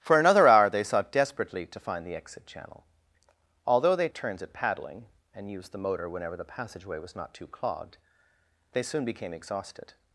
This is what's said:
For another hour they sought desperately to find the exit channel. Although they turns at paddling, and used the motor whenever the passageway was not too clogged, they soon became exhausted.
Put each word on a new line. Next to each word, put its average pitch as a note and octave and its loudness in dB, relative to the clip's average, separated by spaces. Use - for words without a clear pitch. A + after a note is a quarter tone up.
For D#3 6
another F3+ 8
hour G#2+ 10
they G#2 0
sought G2+ -2
desperately G#2+ -2
to - -16
find F2 -8
the F2 -8
exit - -16
channel. - -20
Although C3 4
they F3 -2
turns F#2+ -6
at - -14
paddling, G2+ -6
and G2+ -14
used F#2+ -12
the G2+ -12
motor F#2+ -4
whenever F2 -8
the E2+ -12
passageway F#2 -12
was E2+ -16
not F2 -12
too E2 -16
clogged, E2 -10
they B2 -2
soon C#3+ -6
became A2 -8
exhausted. - -12